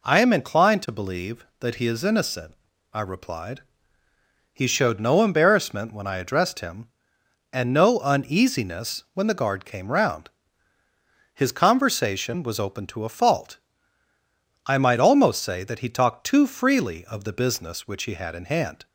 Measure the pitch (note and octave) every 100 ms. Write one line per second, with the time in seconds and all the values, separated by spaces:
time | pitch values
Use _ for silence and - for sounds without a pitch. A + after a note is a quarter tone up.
0 | - D#3+ B3 F#3 - D#3 G3 G#3 - G#2+
1 | F#2+ F#2 F#2 A#2 - _ B2 - A#2+ A#2
2 | F3+ A3 - - D#2+ _ _ _ _ A2
3 | G2 F#2 - E2 F2+ C#3 _ _ _ _
4 | _ _ _ _ _ - B2+ - B2+ G#2+
5 | A2+ E3 A3 D#3 E3+ G#3 - G#2 A2+ G#2+
6 | G2 F#2 F2+ C#3+ F3+ - F2 F#2 A#2 _
7 | _ _ _ _ _ C3 A#2+ C#3 G3 A#3
8 | C#3 C#3 C#3 E3 B3+ F#3+ G2 E2+ A2+ -
9 | _ - A3 F#3+ A2+ G2 - G2+ F#2+ D#3
10 | G#3 D#2+ - _ _ _ _ _ _ _
11 | _ _ _ - C3 - F#3 B3 C#4 -
12 | A2 G2 - F3 B2+ G#2+ G2 - G2 A2+
13 | A2 - A#3+ E3 - - _ _ _ _
14 | _ _ _ _ _ _ - C3+ C3 A#2+
15 | E3+ C#4+ G#3 - - F2+ F#2+ A2+ A#2+ -
16 | B2 - - C#4+ C#4 - B3+ C4+ A#2+ E2+
17 | - G#2+ G#2+ G2+ B2+ - E2+ E2+ - G2
18 | - F#2+ E2+ E2 F2 D#3+ G#2+ C#2 -